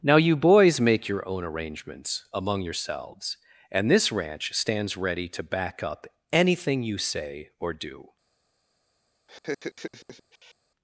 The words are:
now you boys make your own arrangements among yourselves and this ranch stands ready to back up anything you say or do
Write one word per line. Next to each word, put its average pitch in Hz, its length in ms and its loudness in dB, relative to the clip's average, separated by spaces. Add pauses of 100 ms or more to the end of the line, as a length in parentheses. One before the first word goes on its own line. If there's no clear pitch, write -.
now 143 120 6
you 160 200 6
boys 170 440 6
make 117 280 4
your 101 200 -4
own 92 160 -4
arrangements 80 880 -8
among 98 300 -2
yourselves 78 760 -8 (320)
and 101 220 0
this 208 200 4
ranch 78 420 -4
stands 104 440 -2
ready 90 320 -2
to - 140 -10
back 90 400 -6
up 78 240 -8 (260)
anything 165 480 2
you 110 160 -4
say 76 640 -8
or 85 120 -4
do 69 400 -12 (2750)